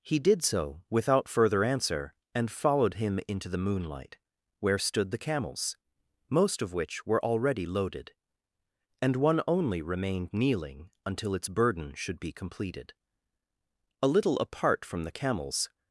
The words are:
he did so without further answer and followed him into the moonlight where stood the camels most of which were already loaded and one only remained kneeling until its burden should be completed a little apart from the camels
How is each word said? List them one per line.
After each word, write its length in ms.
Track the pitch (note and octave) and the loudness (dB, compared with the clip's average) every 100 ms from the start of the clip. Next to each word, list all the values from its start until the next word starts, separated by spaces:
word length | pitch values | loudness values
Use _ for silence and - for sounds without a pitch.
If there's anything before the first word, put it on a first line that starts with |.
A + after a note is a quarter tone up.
he 180 | - D#3 | 0 2
did 240 | D3+ G3+ | 4 4
so 380 | - G2 D2 D2+ _ | 2 0 -2 -8 _
without 380 | A2+ A2+ C3+ - | 0 4 2 4
further 360 | - A2 G2 | 4 6 6
answer 500 | A2 C3 - D#2 C#2 _ _ | 2 2 0 -2 -4 _ _
and 180 | B2 A#2 | -2 -2
followed 440 | - D#3 C#3+ A2 | 0 2 4 2
him 240 | F#2 A2 F#2+ - | 2 -2 -2 -4
into 220 | G2 F#2 | -6 -4
the 80 | F2+ | -2
moonlight 600 | G2 G2 E2 C#2 - - _ _ _ _ | 0 -2 -4 -10 -12 -20 _ _ _ _
where 180 | G2+ G2 | 2 2
stood 320 | - A2+ F#2+ | 2 0 -2
the 80 | A2+ | -4
camels 580 | D3+ D3+ A#2 - - - _ _ _ _ _ | -4 -4 -4 -6 -8 -8 _ _ _ _ _
most 320 | D3 G3 - | 2 2 0
of 100 | G2+ | -2
which 340 | F2 D#2+ - - | -2 -4 -6 0
were 180 | A2 | 0
already 420 | A#2 A2+ C3+ A#2 E2+ | 2 0 0 -2 -2
loaded 460 | G2 F#2+ C#2 - _ _ _ _ _ _ _ _ _ | -2 -2 -6 -14 _ _ _ _ _ _ _ _ _
and 140 | C3 B2+ | 0 2
one 260 | D3+ D#3+ - | 2 2 2
only 360 | F3+ D3+ F2 | 0 2 -2
remained 480 | D#2 F2+ F#2+ F#2+ F2+ | -2 -2 -2 -2 -2
kneeling 580 | G2+ C3+ G#2+ D2 C#2 E2 _ - | 0 2 0 -4 -12 -18 _ -8
until 280 | F#2+ G#2 | -4 -2
its 140 | F#2 - | -2 -2
burden 480 | F#2 A#2+ E2+ D2 | 2 2 0 -8
should 240 | C#2 - E2 | -8 -8 -6
be 140 | E2 | -8
completed 600 | - F2+ - G2 E2+ - _ _ _ _ _ _ _ _ _ _ _ | -8 -12 -6 -6 -6 -14 _ _ _ _ _ _ _ _ _ _ _
a 40 | C#3 | 2
little 320 | F3+ G3+ C#3 | 4 4 0
apart 460 | - - D#3 - | -2 0 2 2
from 200 | - F2+ | -2 -6
the 80 | D#2+ | -6
camels 560 | - C3+ G#2 C#2 - - _ _ | -4 -2 -2 -4 -4 -6 _ _